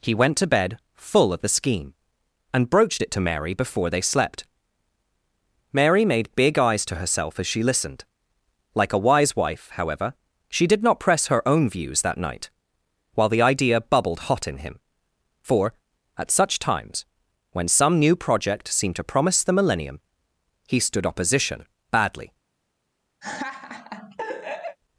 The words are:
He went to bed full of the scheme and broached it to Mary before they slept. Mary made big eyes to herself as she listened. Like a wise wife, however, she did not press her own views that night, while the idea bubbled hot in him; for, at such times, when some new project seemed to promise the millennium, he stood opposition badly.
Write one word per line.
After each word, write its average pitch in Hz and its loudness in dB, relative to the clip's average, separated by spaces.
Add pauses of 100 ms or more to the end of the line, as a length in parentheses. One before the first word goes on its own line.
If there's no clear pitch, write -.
He 113 0
went 131 2
to 190 0
bed 104 0 (160)
full 143 2
of 85 -4
the 104 -4
scheme 82 -2 (600)
and 123 0
broached 214 2
it - -4
to 101 -2
Mary 82 -2
before 95 -2
they 87 -2
slept. - -2 (1300)
Mary 160 4
made 113 0
big 143 4
eyes 113 2
to 95 -6
herself 82 -4
as 92 -4
she 113 -2
listened. 113 -2 (680)
Like 104 0
a 101 0
wise 147 4
wife, 80 -4
however, 90 -4 (360)
she - 0
did 208 2
not 233 2
press - 2
her 123 0
own 143 4
views 78 -4
that 87 -2
night, 73 -8 (680)
while 107 2
the 113 2
idea 123 2
bubbled 95 0
hot - -4
in 69 -10
him; 69 -14 (600)
for, 110 0 (440)
at - -8
such - 2
times, 71 -6 (460)
when 87 -4
some 160 2
new 156 4
project 104 -2
seemed - -2
to 85 -6
promise 165 0
the 185 0
millennium, 92 0 (680)
he 127 0
stood 98 -2
opposition 90 -2 (260)
badly. 101 -2 (2750)